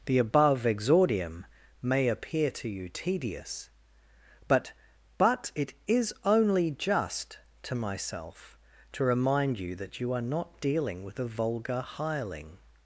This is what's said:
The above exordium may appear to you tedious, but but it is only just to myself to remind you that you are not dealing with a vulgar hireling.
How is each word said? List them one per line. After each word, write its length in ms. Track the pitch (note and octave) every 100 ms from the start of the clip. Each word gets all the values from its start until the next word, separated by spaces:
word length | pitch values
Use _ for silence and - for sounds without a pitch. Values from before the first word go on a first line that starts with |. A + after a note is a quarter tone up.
The 120 | - B2+
above 460 | A2+ D3 D3+ C3
exordium 800 | A#2 G#2 A2 E3+ F#3 G2+ E2+ E2+ - - - _
may 260 | B2 C3 B2+
appear 420 | G#2+ - D#3+ D3
to 180 | - A#2
you 200 | F#2+ F#2
tedious, 800 | - F3 F#3+ A#2+ D2+ - - - _ _ _ _ - - - -
but 260 | C3 - - _ _ _ _
but 320 | G3+ B3 -
it 220 | - C#3 -
is 260 | - A#3+ A3 -
only 460 | G3 A3 G#3+ F#3+ E3
just 680 | C#3 - F#3+ F#2+ - - - _ _
to 140 | -
myself 840 | B2 G#2+ F#2+ - F2 E2 - - - _ - -
to 100 | -
remind 560 | C3 B2 C3 C#3 C#3 A2+
you 160 | F2+
that 240 | F2+ F#2+ -
you 120 | B2
are 80 | B2
not 380 | A#2 D#3 E3+ -
dealing 440 | C#3+ D#3 B2+ F2
with 160 | G2 A#2
a 60 |
vulgar 560 | A#2+ A2+ A2+ A#2 A#2 B2+
hireling. 760 | B2+ - D#3 D3+ G#2+ D#2 D#2 F#2 - _